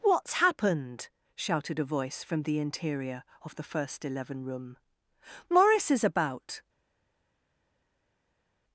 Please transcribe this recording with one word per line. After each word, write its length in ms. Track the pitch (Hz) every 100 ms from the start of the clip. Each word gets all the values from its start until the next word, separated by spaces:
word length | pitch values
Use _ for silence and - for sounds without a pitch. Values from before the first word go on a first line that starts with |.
"What's 320 | 440 349 -
happened?" 760 | - 359 - 208 160 127 120 - _ _
shouted 420 | - - 160 - 156
a 60 |
voice 400 | 139 147 131 -
from 180 | - 160
the 160 | 151 151
interior 680 | 147 - 160 139 131 127 - -
of 100 | -
the 100 | -
first 400 | 156 160 139 -
eleven 400 | 143 135 127 135
room. 360 | 131 127 127 127 _ _ _ _ - - -
"Morris 440 | 349 403 440 -
is 120 | 262
about." 600 | 202 175 151 131 - - _ _ _ _ _ _ _ _ _ _ _ _ _ _ _ _ _ _ _ _ _